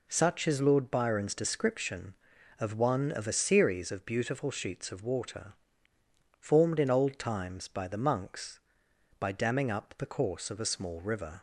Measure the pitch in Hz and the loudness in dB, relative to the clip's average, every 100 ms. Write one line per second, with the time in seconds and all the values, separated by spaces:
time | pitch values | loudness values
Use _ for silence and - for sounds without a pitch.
0 | _ - 165 170 165 139 139 143 127 127 | _ 2 2 2 0 4 6 4 4 0
1 | 120 107 101 - 107 - 220 - - 92 | 2 0 -2 -4 -4 0 0 0 -6 -6
2 | 92 - _ _ - - 110 107 120 127 | -12 -16 _ _ -20 -6 -4 2 2 4
3 | 143 113 107 - - 202 147 90 85 98 | 0 -2 -2 -2 4 6 6 2 -6 -8
4 | - 113 120 139 143 - 101 90 - 95 | -2 -2 -2 -4 -4 -4 -6 -6 -10 -8
5 | 110 131 110 - 90 - _ _ _ _ | -4 -4 -4 -10 -14 -20 _ _ _ _
6 | _ _ _ _ - 151 170 156 135 127 | _ _ _ _ 4 6 6 4 4 4
7 | 139 - 123 104 90 92 - 98 92 101 | 4 0 -4 -2 -4 -8 -8 -8 -6 0
8 | 139 117 95 - - - _ _ _ _ | 0 0 -4 -12 -14 -16 _ _ _ _
9 | _ _ 98 98 113 127 131 104 - - | _ _ -4 0 0 0 0 -2 -6 -10
10 | 143 - 113 82 - 104 110 - 92 85 | -8 -2 -2 -2 -8 -6 -4 -4 -6 -6
11 | 95 110 80 76 | -4 -4 -6 -10